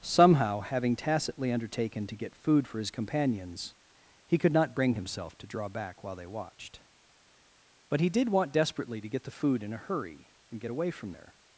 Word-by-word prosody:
Somehow, 140 - +7
having 125 +3 0
tacitly 145 -2 -1
undertaken 115 -2 -3
to 110 - -9
get - - -9
food 150 -4 +3
for 110 - -8
his 105 -2 -2
companions, 110 -7 -3 0.5
he 170 - +3
could 175 - +5
not 160 -1 +3
bring 130 -2 +3
himself 100 -5 -7
to - - -15
draw 110 -3 -6
back 100 -2 -9
while 95 -1 -7
they 90 -1 -13
watched. 110 +4 -12 1.1
But 145 - +1
he 175 - +5
did 240 +8 +2
want 190 -8 +2
desperately 155 -8 0
to 110 - -11
get 130 +3 -5
the - - -11
food 135 -6 +1
in 105 +1 -8
a - - -6
hurry - - -7 0.2
and 115 - -9
get 115 +1 -7
away 165 +9 -2
from 105 - -10
there. 80 -2 -17
120 Hz, 195 wpm, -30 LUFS, 105-155 Hz, 1.1 s, Somehow